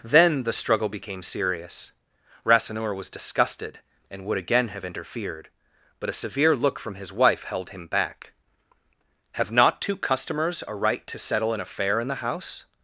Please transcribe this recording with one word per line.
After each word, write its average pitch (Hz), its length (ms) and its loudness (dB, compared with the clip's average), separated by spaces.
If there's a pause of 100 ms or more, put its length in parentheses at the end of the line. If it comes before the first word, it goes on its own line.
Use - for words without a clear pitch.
Then 147 400 6
the 113 100 0
struggle 107 360 2
became 98 340 -8
serious. 90 680 -4 (520)
Rasseneur 110 520 4
was 95 140 -6
disgusted, - 720 -2 (300)
and 98 160 -10
would 101 120 0
again 117 320 0
have 98 160 -10
interfered, 90 680 -8 (500)
but 101 100 -4
a 95 40 -6
severe 139 420 2
look 131 240 0
from 104 140 -8
his 95 180 -10
wife 107 320 4
held 92 260 -6
him 90 160 -12
back: - 460 -2 (1040)
have 107 180 -2
not 123 300 4
two 196 140 -2
customers 156 680 -2
a 110 80 -8
right 107 340 0
to 123 100 -10
settle 110 360 0
an 104 60 -4
affair 98 400 -2
in 120 80 -4
the 135 80 -4
house? 127 480 -6 (200)